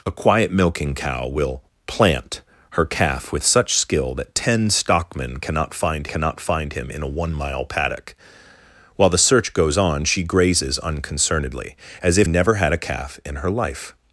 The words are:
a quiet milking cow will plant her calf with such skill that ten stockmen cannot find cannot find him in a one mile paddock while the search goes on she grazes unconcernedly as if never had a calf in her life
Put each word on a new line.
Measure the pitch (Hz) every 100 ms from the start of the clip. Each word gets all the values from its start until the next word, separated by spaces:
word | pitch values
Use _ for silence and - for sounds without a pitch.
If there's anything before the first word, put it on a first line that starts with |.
a | -
quiet | - 110 107 101
milking | 95 87 - 73
cow | 67 71 62 62
will | 73 67 65 _ _ -
plant | - 104 65 - - _ _ _
her | - 78
calf | - 80 65 -
with | 73
such | - 123 -
skill | - - 78 65
that | 65 69
ten | - 127 113 107
stockmen | - - 85 82 - 64 65
cannot | - 78 76
find | - 82 78 71
cannot | 80 78 -
find | - 80 73
him | 73 62
in | 71
a | 71
one | 71 82
mile | 78 71 65
paddock | 64 - 67 - - - - - - - - - - -
while | 95
the | 87
search | - 127 -
goes | - 85 98
on | 92 73
she | 73 -
grazes | 85 95 90 87 67 -
unconcernedly | 82 76 - 71 - 80 67 64 50 - - -
as | 90 87
if | 90
never | 82 90 107
had | 78
a | 80
calf | - 65 67 -
in | - 71
her | 87
life | 110 80 67 - - _